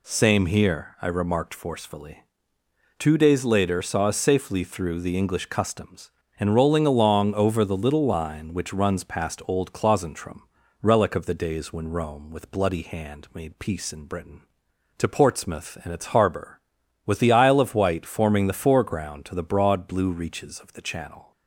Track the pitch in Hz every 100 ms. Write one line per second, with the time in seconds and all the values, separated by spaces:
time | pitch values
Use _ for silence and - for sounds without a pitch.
0 | - - 113 104 90 101 104 78 - _
1 | 90 87 87 85 80 - 87 80 - 76
2 | 73 - _ _ _ _ _ _ _ _
3 | 151 156 151 139 123 110 90 90 - 101
4 | 104 104 - 139 - 95 90 - 90 85
5 | 87 90 95 90 - - 98 - 80 90
6 | - _ _ _ 101 110 143 156 151 123
7 | 107 101 101 104 107 110 101 95 117 156
8 | 139 87 80 76 78 85 87 95 101 95
9 | - 85 82 - - 92 92 - 110 104
10 | 85 71 - - _ _ _ _ 104 113
11 | 98 92 85 82 85 80 76 85 80 85
12 | 78 71 76 80 - 95 95 87 80 85
13 | 76 73 - 85 78 - - 90 - 78
14 | 76 87 82 76 _ _ _ _ _ _
15 | - - 127 - - 78 - - 87 85
16 | - 120 98 80 - - _ _ _ _
17 | - 101 117 117 135 139 120 110 95 82
18 | - - 107 104 98 92 139 135 113 80
19 | 76 71 - 90 82 101 101 98 87 92
20 | 92 85 85 - 73 - - - - -
21 | - - - _